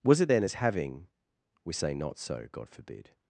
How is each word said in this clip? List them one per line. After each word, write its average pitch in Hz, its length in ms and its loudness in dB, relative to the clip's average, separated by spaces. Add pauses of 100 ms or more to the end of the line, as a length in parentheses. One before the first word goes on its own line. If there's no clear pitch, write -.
Was 143 160 6
it 170 100 2
then 117 180 4
as 98 120 0
having? 87 540 -4 (560)
we 82 100 -8
say 73 200 -4
not 71 240 -6
so, 58 340 -10
God 60 160 -12
forbid. 52 420 -18 (200)